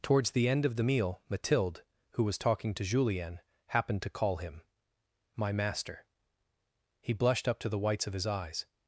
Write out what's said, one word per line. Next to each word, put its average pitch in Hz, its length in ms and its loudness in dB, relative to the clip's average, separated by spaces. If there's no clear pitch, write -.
Towards 135 300 2
the 120 180 2
end 143 160 2
of 123 100 0
the 117 80 0
meal, 113 480 0
Mathilde, 101 540 0
who 117 100 0
was 104 160 0
talking 110 360 0
to 101 100 -4
Julien, 92 560 0
happened 107 360 0
to 101 60 -6
call 98 280 0
him" 80 260 -10
My 101 180 -2
Master." 104 520 -4
He - 120 -4
blushed 120 360 2
up 117 120 -2
to 110 80 -2
the 101 100 0
whites 107 280 0
of 98 60 -6
his 95 140 -2
eyes. 95 400 -4